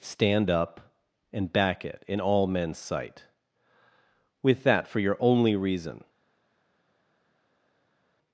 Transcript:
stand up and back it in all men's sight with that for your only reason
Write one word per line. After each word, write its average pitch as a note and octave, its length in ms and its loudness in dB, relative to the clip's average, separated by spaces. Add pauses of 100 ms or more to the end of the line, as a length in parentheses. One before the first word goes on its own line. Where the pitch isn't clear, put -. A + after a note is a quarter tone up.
stand G#2 460 0
up E2+ 320 -2 (500)
and G2 220 -6
back G2 320 0
it - 220 -12
in G2 120 -4
all G2 280 2
men's F2 320 -4
sight - 480 -10 (1120)
with C3 220 2
that G#2+ 240 4
for - 120 -4
your G2 200 0
only A#2+ 360 4
reason F2+ 480 -4 (2250)